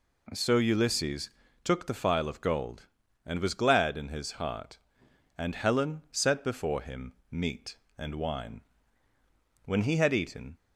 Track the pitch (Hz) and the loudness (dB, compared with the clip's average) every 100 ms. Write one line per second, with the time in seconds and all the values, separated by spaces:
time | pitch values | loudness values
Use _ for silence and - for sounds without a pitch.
0 | _ _ - - - 120 113 107 117 - | _ _ -14 -4 4 4 6 4 4 2
1 | 76 71 - _ _ _ - 175 - 120 | -2 -4 -10 _ _ _ 0 0 0 -2
2 | 98 85 76 - 92 76 62 60 - _ | 2 2 0 -2 0 0 -2 -10 -20 _
3 | _ _ - 87 92 - 123 127 78 73 | _ _ -6 -2 -2 2 4 4 2 -2
4 | 71 76 71 - 78 57 50 - _ _ | -6 -8 -8 -6 -6 -6 -12 -20 _ _
5 | _ _ _ - 85 85 110 127 147 156 | _ _ _ -6 -4 0 2 2 0 -4
6 | _ - 131 143 131 120 82 73 67 65 | _ 0 0 2 -2 -2 -2 -2 -4 -10
7 | 64 _ _ 85 87 62 - - _ - | -10 _ _ -2 -2 -2 -12 -18 _ -10
8 | 78 76 80 69 57 55 _ _ _ _ | -8 -4 -4 -4 -8 -14 _ _ _ _
9 | _ _ _ _ _ _ - 98 110 160 | _ _ _ _ _ _ 0 2 2 4
10 | 156 127 82 - 64 82 _ | 4 4 0 -8 -14 -16 _